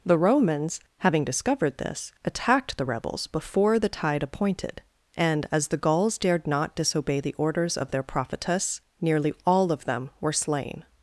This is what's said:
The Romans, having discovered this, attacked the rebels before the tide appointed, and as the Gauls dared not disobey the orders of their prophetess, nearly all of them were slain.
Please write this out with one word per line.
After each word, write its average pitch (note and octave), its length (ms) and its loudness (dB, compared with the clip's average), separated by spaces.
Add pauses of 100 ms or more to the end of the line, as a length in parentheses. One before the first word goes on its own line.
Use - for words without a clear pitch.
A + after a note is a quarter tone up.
The F3 120 6
Romans, E3+ 600 2 (200)
having D#3+ 240 4
discovered D3+ 540 0
this, - 340 -8 (140)
attacked - 520 0
the C#3 80 -2
rebels - 440 -4
before G3+ 500 2
the G#3+ 100 0
tide D3 360 -2
appointed, - 580 -4 (340)
and D#3+ 360 2
as D3+ 160 0
the D#3+ 100 -2
Gauls E3+ 400 2
dared F3 300 0
not D3 300 -2
disobey D3 440 0
the C#3+ 140 -4
orders E3 420 0
of C3 140 -6
their C3+ 120 -2
prophetess, - 760 -4 (200)
nearly D#3 340 2 (100)
all F#3 280 4
of C#3+ 120 -4
them B2+ 260 -4 (100)
were D#3 120 0
slain. - 520 -4 (180)